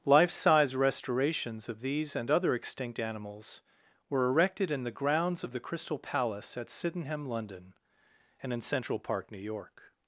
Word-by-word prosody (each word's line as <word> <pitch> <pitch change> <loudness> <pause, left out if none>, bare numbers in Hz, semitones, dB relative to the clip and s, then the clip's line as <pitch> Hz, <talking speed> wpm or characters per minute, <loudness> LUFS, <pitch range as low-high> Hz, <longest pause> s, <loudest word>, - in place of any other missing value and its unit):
Life 150 +5 +8
size 150 -4 +6
restorations 130 -3 +1
of 115 -1 -7
these 145 +3 -2
and 115 +4 -2
other 175 -2 +4
extinct 120 0 -4
animals 105 -2 -6 0.5
were 130 -3 +2
erected 175 +7 +3
in 135 -4 -1
the 120 - -2
grounds 160 +7 0
of - - -6
the 125 - -4
Crystal 155 +1 -4
Palace 120 -7 -2
at 120 - -5
Sydenham, 155 -4 -2
London, 100 -6 -7 0.7
and 130 -2 -4
in 120 - -3
Central - - 0
Park, - - -4
New 105 - -12
York. 105 +2 -10
130 Hz, 160 wpm, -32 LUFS, 115-150 Hz, 0.7 s, Life